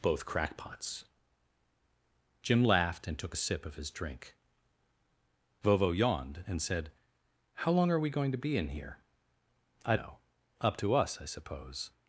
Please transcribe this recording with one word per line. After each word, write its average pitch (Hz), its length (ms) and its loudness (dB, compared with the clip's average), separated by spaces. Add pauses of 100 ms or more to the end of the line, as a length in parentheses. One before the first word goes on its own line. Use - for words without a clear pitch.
Both 78 240 2
crackpots." - 800 -6 (1400)
Jim 120 220 4
laughed 87 440 4
and 80 120 -4
took 87 160 -6
a - 20 -2
sip - 300 -2
of 78 100 -8
his 76 160 -10
drink. - 440 -10 (1300)
Vovo 98 280 6
yawned 87 560 0
and 87 140 -2
said, 82 300 -2 (600)
"How - 180 0
long 175 200 4
are 165 80 2
we 151 100 0
going 143 220 0
to 127 60 -2
be 143 200 -2
in 80 120 0
here?" 69 300 -8 (880)
"I 113 100 4
know. - 240 -4 (420)
Up 87 180 2
to 104 160 2
us, 120 280 0
I 78 40 -12
suppose." - 640 -12 (180)